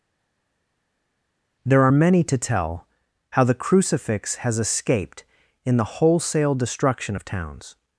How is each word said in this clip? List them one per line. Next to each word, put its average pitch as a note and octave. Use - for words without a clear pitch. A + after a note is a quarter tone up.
There C3
are C3
many E3
to C3+
tell F2
how C3+
the B2
crucifix -
has A2+
escaped -
in B2
the A2
wholesale D#3+
destruction B2+
of F#2+
towns. D#2